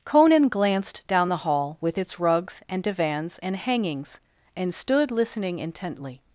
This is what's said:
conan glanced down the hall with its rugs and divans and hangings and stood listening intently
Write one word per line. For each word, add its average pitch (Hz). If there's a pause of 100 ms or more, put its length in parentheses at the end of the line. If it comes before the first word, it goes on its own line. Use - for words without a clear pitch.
conan 302
glanced 196
down 180
the 175
hall 147
with 165
its 185
rugs 170
and 185
divans 165
and 190
hangings 185 (360)
and 185
stood 277
listening 220
intently 139 (120)